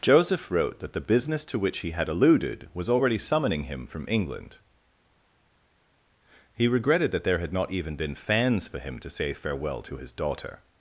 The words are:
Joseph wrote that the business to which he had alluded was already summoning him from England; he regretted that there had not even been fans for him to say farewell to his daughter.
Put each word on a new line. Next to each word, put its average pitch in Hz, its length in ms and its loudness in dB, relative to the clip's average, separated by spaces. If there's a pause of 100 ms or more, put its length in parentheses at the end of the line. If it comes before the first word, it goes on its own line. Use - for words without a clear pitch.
Joseph 170 480 4
wrote 82 300 0
that - 140 -10
the 76 140 -4
business 147 380 2
to - 140 -4
which 98 200 0
he 85 120 -6
had 80 180 -2
alluded 87 640 4
was 90 160 -4
already 123 300 2
summoning 107 460 0
him 67 200 -8
from 73 240 -10
England; 78 480 -4 (2000)
he 120 140 2
regretted 131 420 2
that 87 140 -2
there 90 140 2
had 85 120 -4
not 92 220 0
even 78 240 -4
been 73 180 -4
fans 110 540 0
for - 120 -8
him 65 200 -10
to - 100 -12
say 71 240 -2
farewell 71 480 -6
to 67 160 -10
his 64 160 -12
daughter. - 480 -6 (200)